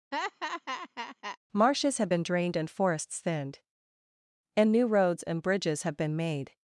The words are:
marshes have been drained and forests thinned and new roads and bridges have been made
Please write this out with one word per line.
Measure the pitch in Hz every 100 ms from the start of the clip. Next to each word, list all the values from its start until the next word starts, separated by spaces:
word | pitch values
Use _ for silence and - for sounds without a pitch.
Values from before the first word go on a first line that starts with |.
| _ 285 370 _ 311 339 - 254 330 - 233 - 208 - _
marshes | 202 233 285 285 254
have | 196
been | 175
drained | 170 180 175 170
and | 156
forests | - 190 156 - -
thinned | 180 160 139 - _ _ _ _ _ _ _ _ _
and | - 214
new | 220 247
roads | 208 185 170
and | - 165
bridges | 185 196 175 151
have | 175 147
been | 156
made | 156 165 143 135 _ _